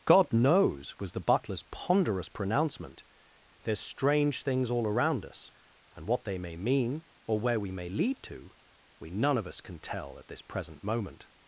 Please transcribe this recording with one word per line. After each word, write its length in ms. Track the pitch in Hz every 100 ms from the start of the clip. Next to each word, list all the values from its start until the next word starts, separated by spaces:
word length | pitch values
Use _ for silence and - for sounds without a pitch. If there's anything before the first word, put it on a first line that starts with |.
"God 280 | - 185 180
knows!" 600 | 113 131 180 147 69 73 -
was 120 | 95
the 80 | -
butler's 440 | 87 131 - 95
ponderous 680 | - - - 196 139 95 82
pronouncement. 720 | - 98 117 160 - 71 69 - - - _ _ -
"There's 160 | - 107
strange 640 | - - 139 147 147 139
things 280 | - 131 120
all 160 | 123 110
around 380 | 107 151 131
us, 260 | 82 - - - - _ _
and 120 | - 87
what 160 | -
they 140 | - 92
may 180 | 87
mean 480 | 85 104 139 120 151 - _ -
or 120 | 110
where 200 | 117 117
we 120 | 101
may 180 | 92 87
lead 360 | 104 226 -
to 300 | - 67 80 - _ _ _ _
we 100 | 82
none 280 | 92 139 123
of 100 | 87
us 140 | -
can 180 | - 82
tell, 400 | - 101 71 67
at 80 | -
this 140 | 80
present 420 | - 101 85 76
moment." 440 | 101 117 90 69 - _